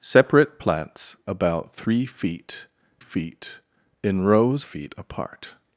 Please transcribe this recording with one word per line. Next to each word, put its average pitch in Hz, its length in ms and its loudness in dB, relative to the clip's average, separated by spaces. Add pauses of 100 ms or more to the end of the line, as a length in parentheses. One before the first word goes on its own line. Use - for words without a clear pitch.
Separate - 560 4
plants - 680 -4
about 92 480 -2
three 120 320 -2
feet - 600 -8 (320)
feet - 600 -10 (420)
in 98 220 0
rows 117 420 4
feet - 380 -14
apart. - 560 -12 (220)